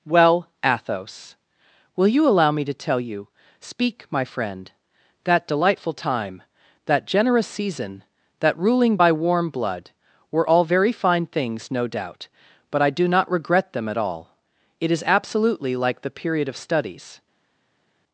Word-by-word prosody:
"Well! 170 +1 +5 0.2
Athos, 125 -4 -3 0.6
will 185 +1 +4
you 285 +8 +4
allow 165 - +5
me 150 -1 -2
to 140 - -4
tell 130 -1 -2
you?" 105 -5 -9 0.3
"Speak, 245 -2 -4
my 135 -4 -1
friend!" 100 -7 -7 0.5
"That 175 -1 +3
delightful 165 +2 +1
time, 100 - -4 0.5
that - - +2
generous 225 +3 +3
season, 125 - -7 0.4
that 155 0 +2
ruling 230 +4 +3
by 175 -3 +6
warm 170 +1 +1
blood, 95 -10 -5 0.4
were 165 +2 +1
all 170 +2 +6
very 185 +7 +3
fine 175 -5 +1
things, 120 -9 -5
no 120 -2 -2
doubt: 115 - -9 0.4
but 145 - -1
I 145 0 +4
do 175 +5 0
not 185 +1 +3
regret 180 +1 +1
them 110 -2 -5
at 105 - -5
all. 85 -7 -4 0.5
It 165 0 -1
is 170 0 0
absolutely 205 - +1
like 125 0 -2
the 140 - -8
period 160 -4 -2
of 130 - -7
studies. - - -5
165 Hz, 150 wpm, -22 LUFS, 125-180 Hz, 0.6 s, by